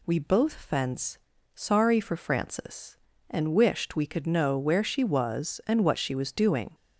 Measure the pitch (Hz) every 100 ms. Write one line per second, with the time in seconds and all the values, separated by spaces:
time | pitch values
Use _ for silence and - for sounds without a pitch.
0 | - 170 147 196 302 - - 139 127 123
1 | - - _ _ _ - - 208 226 226
2 | - 165 - 127 - - - - - _
3 | _ _ _ 185 156 165 233 - - 160
4 | 151 170 151 170 143 135 143 180 214 -
5 | 240 139 120 117 151 - - 226 175 -
6 | - 135 135 - 214 139 - - _